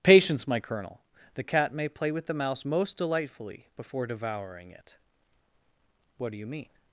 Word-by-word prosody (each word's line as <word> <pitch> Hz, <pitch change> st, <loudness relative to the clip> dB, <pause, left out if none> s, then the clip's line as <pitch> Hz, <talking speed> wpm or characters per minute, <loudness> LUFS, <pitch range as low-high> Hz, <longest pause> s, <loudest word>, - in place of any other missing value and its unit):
"Patience, 185 Hz, -8 st, +10 dB
my 120 Hz, -3 st, +1 dB
colonel! 105 Hz, -4 st, -8 dB, 0.4 s
The -, -, -5 dB
cat 150 Hz, -4 st, +2 dB
may 150 Hz, 0 st, -2 dB
play 150 Hz, +1 st, -3 dB
with 160 Hz, +1 st, -5 dB
the 165 Hz, -, -1 dB
mouse 135 Hz, -2 st, -3 dB
most 190 Hz, +7 st, 0 dB
delightfully 160 Hz, -5 st, -4 dB
before 130 Hz, -2 st, -5 dB
devouring 100 Hz, -6 st, -7 dB
it!" -, -, -20 dB, 1.2 s
"What 120 Hz, -2 st, -5 dB
do 105 Hz, -, -11 dB
you 105 Hz, +1 st, -10 dB
mean?" 145 Hz, +1 st, -9 dB
140 Hz, 165 wpm, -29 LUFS, 115-160 Hz, 1.2 s, Patience